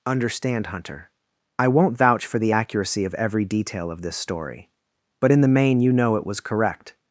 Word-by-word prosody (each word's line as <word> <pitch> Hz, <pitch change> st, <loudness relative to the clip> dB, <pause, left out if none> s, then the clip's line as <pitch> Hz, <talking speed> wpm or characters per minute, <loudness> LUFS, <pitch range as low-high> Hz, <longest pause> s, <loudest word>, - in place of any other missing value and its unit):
Understand, 125 Hz, -2 st, -2 dB
Hunter, -, -, -12 dB, 0.5 s
I 125 Hz, -, +3 dB
won't 145 Hz, 0 st, +3 dB
vouch 120 Hz, -3 st, +4 dB
for 120 Hz, -, -3 dB
the 110 Hz, 0 st, +1 dB
accuracy 105 Hz, -2 st, -1 dB
of 95 Hz, -, -6 dB
every 110 Hz, -1 st, -2 dB
detail 95 Hz, -4 st, -5 dB
of 85 Hz, +1 st, -12 dB
this 85 Hz, -, -7 dB
story; -, -, -8 dB, 0.5 s
but 130 Hz, +1 st, +4 dB
in 145 Hz, 0 st, +6 dB
the 140 Hz, -, +5 dB
main 130 Hz, -1 st, +4 dB
you 125 Hz, +1 st, +4 dB
know 120 Hz, -3 st, +2 dB
it -, -, -5 dB
was 100 Hz, +1 st, -5 dB
correct." 110 Hz, -4 st, -3 dB
115 Hz, 195 wpm, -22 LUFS, 105-125 Hz, 0.5 s, in